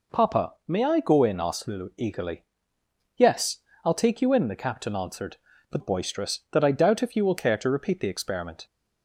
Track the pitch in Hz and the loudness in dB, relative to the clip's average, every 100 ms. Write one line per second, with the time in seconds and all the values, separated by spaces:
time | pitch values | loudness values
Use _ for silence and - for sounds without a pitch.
0 | _ - 220 226 - _ - 180 262 330 | _ 0 2 2 -2 _ -4 -2 2 0
1 | - 151 117 92 85 - - 98 90 - | 4 4 4 2 -4 -4 -8 -8 -10 -6
2 | 113 98 87 85 _ _ _ _ _ _ | -6 -4 -6 -8 _ _ _ _ _ _
3 | _ _ 240 127 - - _ _ - 165 | _ _ 4 4 -6 -6 _ _ -2 0
4 | 233 226 254 262 127 95 131 113 117 101 | 0 0 0 2 0 -2 -6 -6 -6 -4
5 | 90 - 98 - _ _ _ 151 - 92 | -6 -8 -12 -12 _ _ _ -8 -2 -2
6 | 90 - 101 - _ 156 147 139 170 220 | -2 -6 -8 -8 _ 2 2 4 4 4
7 | 247 220 196 175 127 107 131 139 - 185 | 0 0 0 0 0 0 0 -2 -2 -4
8 | 101 90 - 92 85 82 - _ _ _ | -4 -4 -6 -6 -6 -12 -20 _ _ _